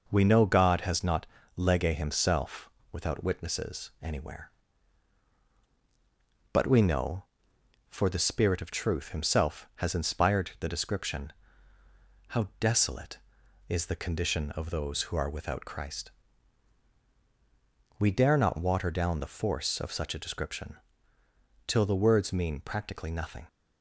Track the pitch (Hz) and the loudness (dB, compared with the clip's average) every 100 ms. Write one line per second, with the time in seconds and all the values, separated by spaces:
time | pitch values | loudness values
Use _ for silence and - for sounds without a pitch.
0 | _ 104 98 113 104 95 92 87 - 82 | _ 4 8 8 6 6 6 4 0 -2
1 | 87 80 - - _ - 92 90 82 73 | 0 -2 -4 -20 _ -2 2 4 2 0
2 | 78 - - 78 - - - _ _ 85 | -4 -2 0 0 -2 -12 -18 _ _ -6
3 | 85 - 90 - 80 - - - - _ | -6 -2 -4 -4 -6 -6 -6 -10 -14 _
4 | 82 71 73 - - _ _ _ _ _ | -8 -8 -8 -14 -16 _ _ _ _ _
5 | _ _ _ _ _ _ _ _ _ _ | _ _ _ _ _ _ _ _ _ _
6 | _ _ _ _ _ - - 127 95 69 | _ _ _ _ _ 0 4 6 6 2
7 | 64 92 _ _ _ _ _ _ _ - | -2 -6 _ _ _ _ _ _ _ 0
8 | 98 90 - - 107 90 87 - 117 80 | 0 0 -2 2 2 2 -4 -4 -2 -2
9 | - 78 - 123 78 - - - 85 87 | -4 -6 0 2 2 -2 -20 -6 -4 -2
10 | 80 - 90 101 87 - 80 73 - 101 | -4 2 2 2 -2 -6 -6 -4 -4 -4
11 | - 69 71 - _ _ - - - - | -4 -8 -10 -16 _ _ -20 -20 -20 -20
12 | _ _ _ 117 98 _ - 117 - 67 | _ _ _ -4 -4 _ 0 2 0 -4
13 | - - _ _ _ _ - 87 - - | -12 -18 _ _ _ _ -6 -4 -2 -4
14 | - 82 85 82 73 80 78 80 73 71 | -2 -2 -2 -2 -4 -6 -4 -4 -4 -4
15 | - 85 71 73 - - - - 71 - | -4 -2 -2 -4 -6 -8 -8 -10 -10 -10
16 | - _ _ _ _ _ _ _ _ _ | -14 _ _ _ _ _ _ _ _ _
17 | _ _ _ _ _ _ _ _ _ _ | _ _ _ _ _ _ _ _ _ _
18 | 104 95 131 151 107 - 90 92 90 82 | 2 4 4 6 4 2 0 0 0 0
19 | 87 82 71 - 107 67 - - - - | 0 -2 -4 -4 -2 -2 -4 -4 -6 -8
20 | 80 80 - - 76 - - 78 _ _ | -8 -8 -10 -8 -8 -8 -12 -16 _ _
21 | _ _ _ _ _ _ - 120 101 95 | _ _ _ _ _ _ -2 0 2 4
22 | 107 110 92 92 85 71 - 104 - - | 4 4 2 -2 -2 -4 -6 -8 -8 -10
23 | 80 82 78 - - _ _ _ | -6 -6 -6 -10 -18 _ _ _